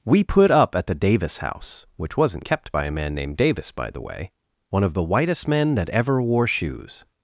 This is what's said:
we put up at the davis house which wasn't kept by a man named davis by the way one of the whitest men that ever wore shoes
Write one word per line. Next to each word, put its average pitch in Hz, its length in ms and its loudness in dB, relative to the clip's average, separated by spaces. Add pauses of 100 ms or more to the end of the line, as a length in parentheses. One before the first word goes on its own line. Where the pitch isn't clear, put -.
we 180 200 4
put 196 260 6
up 135 260 4
at 90 120 -2
the 92 80 -2
davis 95 420 0
house - 480 -10 (100)
which - 220 -6
wasn't 123 300 0
kept - 280 -4
by 73 140 0
a 73 80 -4
man 73 220 -4
named 73 240 -6
davis - 340 0
by 58 180 -8
the 62 120 -12
way 50 300 -12 (380)
one 98 140 2
of 87 100 2
the 87 100 0
whitest 131 440 0
men 151 280 2
that 85 160 0
ever 127 300 2
wore 120 280 2
shoes - 560 -6 (180)